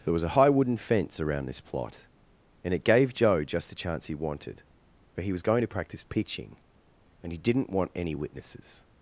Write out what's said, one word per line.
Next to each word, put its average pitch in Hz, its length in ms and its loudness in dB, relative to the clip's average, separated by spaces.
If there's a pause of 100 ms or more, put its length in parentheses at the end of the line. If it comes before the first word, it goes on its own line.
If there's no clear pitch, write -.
There 85 100 0
was 82 100 2
a 85 160 2
high 139 120 8
wooden 127 280 2
fence - 420 0
around 73 260 -2
this - 140 -8
plot, - 480 -10 (560)
and 90 100 0
it 80 120 -2
gave 123 280 6
Joe 95 300 4
just 82 240 -4
the - 80 -16
chance 82 300 -4
he 78 100 -6
wanted, 76 480 -8 (500)
for 90 80 -6
he 95 120 -2
was 87 80 -2
going 117 220 4
to 110 60 0
practice - 360 -8
pitching, - 540 -4 (640)
and 87 100 -8
he 85 60 -8
didn't 120 320 2
want 92 260 0
any 82 180 -2
witnesses. - 720 -10 (180)